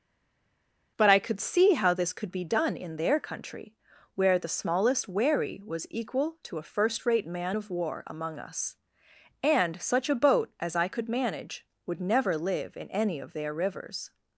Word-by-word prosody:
But 210 -2 +8
I 195 0 +10
could 200 0 -4
see 375 +3 +6
how 185 - +4
this 180 0 -1
could 210 -5 -7
be 185 -1 -4
done 230 - +1
in 160 -3 -9
their 270 - +3
country, 220 -6 -10 0.4
where 190 -1 +5
the 180 - -6
smallest 195 +10 +1
wherry 225 +4 +1
was 165 -5 -5
equal 265 +8 -3
to 170 - -8
a 155 - -5
first 220 +5 -1
rate 230 -5 +2
man 180 +3 -3
of 210 -2 -5
war 175 -2 -3
among 160 -1 -7
us; - - -5 0.7
and 190 - +3
such 255 +3 +1
a 290 - +3
boat 275 +2 +4
as 170 0 -4
I 170 +1 +2
could 230 +2 -5
manage 240 -2 -3 0.2
would 175 +2 -5
never 215 -1 +2
live 180 +4 -3
in - - -10
any 200 -6 0
of 130 -1 -12
their 150 -1 -4
rivers. 185 +5 -4
195 Hz, 180 wpm, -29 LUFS, 175-235 Hz, 0.7 s, I